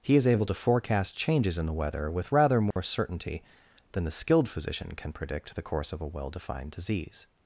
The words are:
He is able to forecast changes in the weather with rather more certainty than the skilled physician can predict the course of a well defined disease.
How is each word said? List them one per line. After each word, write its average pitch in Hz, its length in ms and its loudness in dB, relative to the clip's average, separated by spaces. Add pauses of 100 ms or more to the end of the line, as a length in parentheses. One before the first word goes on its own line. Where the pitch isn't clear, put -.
He 135 140 4
is 131 120 6
able 110 200 4
to 98 60 -2
forecast 113 600 2
changes 113 420 2
in 80 100 0
the 80 100 -2
weather 76 320 -2
with 87 220 -4
rather 139 280 6
more 101 240 0
certainty - 600 -4 (480)
than 90 120 -2
the 82 80 -2
skilled 156 380 2
physician - 460 -8
can - 180 -10
predict - 420 -8
the 87 60 -4
course 73 320 -4
of 87 80 -8
a 78 60 -6
well 71 240 -6
defined 69 400 -8
disease. - 560 -6 (180)